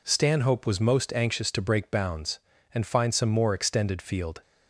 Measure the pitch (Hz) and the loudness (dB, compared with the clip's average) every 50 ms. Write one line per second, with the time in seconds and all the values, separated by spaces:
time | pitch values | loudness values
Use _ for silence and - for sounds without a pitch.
0 | _ - - - 151 147 156 151 120 131 127 113 - 117 101 92 110 117 131 135 | _ -2 0 2 2 2 2 2 2 2 0 0 0 -2 0 2 2 4 4 2
1 | - - - 120 117 117 - - 113 - - 120 95 101 110 107 98 _ - 107 | 0 -2 -2 -2 0 0 -2 -2 -4 -4 -4 -4 0 2 0 0 0 _ -2 -2
2 | 98 90 85 78 78 - - - _ _ _ _ _ _ - 117 110 - - 123 | -2 -2 -4 -6 -6 -8 -8 -10 _ _ _ _ _ _ -4 -4 -4 0 0 0
3 | 120 120 110 - 120 110 110 113 113 107 98 92 - - - 113 104 98 95 90 | 0 2 0 0 0 2 2 2 2 2 0 0 -2 -2 0 0 0 0 -2 -4
4 | - - 101 92 87 82 78 - _ _ _ _ _ | -4 -6 -4 -4 -4 -6 -8 -12 _ _ _ _ _